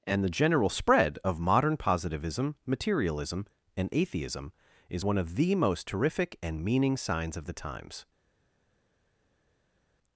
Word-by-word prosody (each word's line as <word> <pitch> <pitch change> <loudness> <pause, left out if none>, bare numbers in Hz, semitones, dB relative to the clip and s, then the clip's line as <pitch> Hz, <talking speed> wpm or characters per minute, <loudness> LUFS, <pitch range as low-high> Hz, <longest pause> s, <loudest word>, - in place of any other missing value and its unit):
And 100 0 +1
the 95 - +1
general 150 - +4
spread - - +4
of 95 -4 -1
modern 125 - +4
positivism, 90 - -2
materialism 95 - -1 0.3
and 95 -1 -2
atheism 75 - -3 0.4
is 90 +2 -5
one 100 0 +1
of 85 -1 -4
the 180 +6 +3
most 180 -6 +1
terrific 175 +5 -1
and 80 -1 -5
meaning 135 +6 +2
signs 80 -8 -3
of 85 - -8
the - - -8
times. - - -11
95 Hz, 130 wpm, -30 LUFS, -, 0.4 s, general